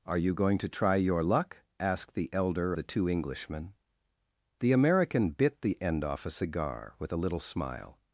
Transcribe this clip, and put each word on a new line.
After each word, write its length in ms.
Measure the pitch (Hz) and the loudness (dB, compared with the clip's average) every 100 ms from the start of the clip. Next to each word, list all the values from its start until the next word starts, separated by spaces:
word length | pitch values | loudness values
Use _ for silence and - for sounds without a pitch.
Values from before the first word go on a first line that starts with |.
"Are 140 | - 85 | 0 0
you 160 | 90 | 2
going 240 | 90 98 101 | 2 2 2
to 120 | 98 | -2
try 260 | - 101 | 0 2
your 260 | 98 92 87 | 4 4 2
luck?" 360 | 82 123 180 - _ _ | 2 2 0 -12 _ _
asked 360 | 95 92 - | -2 -2 -4
the 180 | - 85 | -6 -4
elder 400 | 92 92 85 90 85 | -2 0 0 -2 -2
the 80 | |
two 240 | - - 87 | -2 0 0
Englishmen. 680 | 87 67 65 - 78 87 - _ _ _ _ _ _ _ _ | 0 -2 -8 -8 -8 -10 -14 _ _ _ _ _ _ _ _
The 120 | 120 | 2
American 580 | 131 147 185 175 135 95 | 4 6 4 2 2 0
bit 320 | 73 143 - | 2 0 2
the 200 | 113 - | -2 0
end 220 | 92 80 | 0 0
off 220 | 73 69 85 | -2 -4 -6
a 40 | |
cigar 640 | - 90 82 73 60 53 - | -6 -4 -2 -4 -6 -12 -10
with 120 | 78 | -6
a 80 | 85 | -2
little 200 | 90 85 | -2 -2
smile. 580 | - - 67 60 50 - _ | -4 -4 -4 -6 -12 -20 _